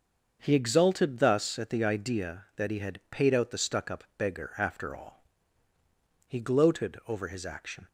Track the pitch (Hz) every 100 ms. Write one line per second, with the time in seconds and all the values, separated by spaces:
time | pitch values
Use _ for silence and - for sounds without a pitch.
0 | _ _ _ _ - 143 120 139 185 185
1 | 165 123 135 104 - - 113 117 110 107
2 | 107 113 87 87 - - 104 104 98 90
3 | _ - 139 127 117 98 - 107 - 92
4 | - - 104 90 71 - 101 - 76 67
5 | - _ _ _ _ _ _ _ _ _
6 | _ _ _ 123 117 131 160 160 101 -
7 | - 107 92 98 87 76 - - -